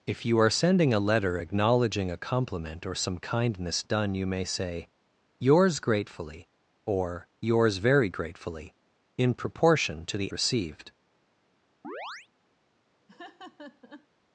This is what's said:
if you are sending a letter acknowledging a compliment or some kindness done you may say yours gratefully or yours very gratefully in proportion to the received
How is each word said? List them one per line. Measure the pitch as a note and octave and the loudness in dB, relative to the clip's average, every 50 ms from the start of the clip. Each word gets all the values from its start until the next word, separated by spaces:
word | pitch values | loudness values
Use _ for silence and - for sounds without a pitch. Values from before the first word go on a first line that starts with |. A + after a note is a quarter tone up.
| _ | _
if | - G#2 - - | -6 -6 -4 0
you | A#2 A#2 A2 | 2 4 6
are | A2 A2 | 6 6
sending | - - - F3 F#3+ F#3 E3 C3+ A2+ | 4 4 2 4 4 6 4 4 4
a | G#2 | 2
letter | G2+ G2+ G#2+ A2+ G2 F#2 F2 | 4 4 2 2 2 0 -2
acknowledging | F2 E2 E2 G#2 G2+ G#2 A2+ B2 B2 B2 A2 - G#2+ F#2+ F#2 | -2 -4 -2 0 2 4 4 4 4 2 0 0 -2 -2 -4
a | E2+ | -4
compliment | - - - B2+ B2+ B2+ - G2 F2 D#2+ D#2+ D#2 E2+ - | -8 -6 -4 -2 -2 -2 -2 -4 -6 -6 -8 -10 -10 -8
or | F#2+ F2+ | -8 -6
some | - - G2+ F2+ | -4 -4 -4 -6
kindness | E2+ - - - A#2 A#2+ A#2+ G#2+ F#2 F2+ E2+ D#2+ - - | -6 -6 -4 -2 0 0 -2 -2 -4 -6 -6 -6 -6 -4
done | _ G#2+ G#2+ G#2+ G2+ F#2+ | _ -2 0 0 0 -2
you | F#2+ F#2+ | -2 -2
may | F#2 F#2+ F#2+ F#2 | -2 -2 -4 -4
say | - - - F#2+ F2+ F2 E2+ E2 _ _ _ _ _ _ _ _ _ _ | -6 -6 -6 -6 -6 -6 -10 -10 _ _ _ _ _ _ _ _ _ _
yours | _ B2 B2+ D3 F3 F#3+ F#3+ D3+ - | _ 4 4 6 6 6 4 2 -2
gratefully | - - A2 G#2 G2+ - - - E2+ D2+ D2+ E2 E2+ _ _ _ _ _ _ _ _ | 0 0 0 0 0 -4 -10 -12 -12 -12 -12 -16 -20 _ _ _ _ _ _ _ _
or | A2+ G2+ F#2+ F#2 F2 F2 F2 - _ _ _ | -2 -2 -2 -2 -4 -6 -10 -12 _ _ _
yours | - A2+ A#2 A2+ A2+ A2+ G2 | 0 2 4 4 4 4 2
very | F#2 F#2+ B2 C#3 C#3+ A#2+ | 2 2 4 4 4 4
gratefully | F#2 - - E2+ D#2+ F#2 - - F2+ E2 D#2 D#2 - _ _ _ _ _ _ _ _ _ | 2 -2 -6 -8 -8 -10 -10 -10 -10 -10 -10 -14 -16 _ _ _ _ _ _ _ _ _
in | - B2+ B2 A#2 | 0 0 0 0
proportion | - - A2 _ - - E3 D#3+ C#3 - - D#2+ D#2+ E2+ | -2 -6 -8 _ 2 4 4 4 4 0 -4 -6 -10 -10
to | - - | -8 -4
the | G2+ G2 F#2+ | -4 -4 -4
received | G#2 - - - C3+ A#2 F2+ D#2 D2+ - - - _ _ _ _ _ _ _ _ _ _ _ _ _ _ _ _ _ _ - E4 G#4 C#5+ G5+ - - C6+ C6+ _ _ _ _ _ _ _ _ _ _ _ _ _ _ _ _ _ - _ E4+ F#4+ _ _ F#4+ E4 _ _ D4 C#4+ _ _ - A3 - C#4 _ _ _ _ _ _ | -4 -4 -2 -2 -2 -2 -4 -4 -10 -14 -20 -20 _ _ _ _ _ _ _ _ _ _ _ _ _ _ _ _ _ _ -14 -12 -12 -10 -12 -12 -14 -16 -20 _ _ _ _ _ _ _ _ _ _ _ _ _ _ _ _ _ -20 _ -18 -18 _ _ -18 -20 _ _ -18 -18 _ _ -20 -20 -20 -20 _ _ _ _ _ _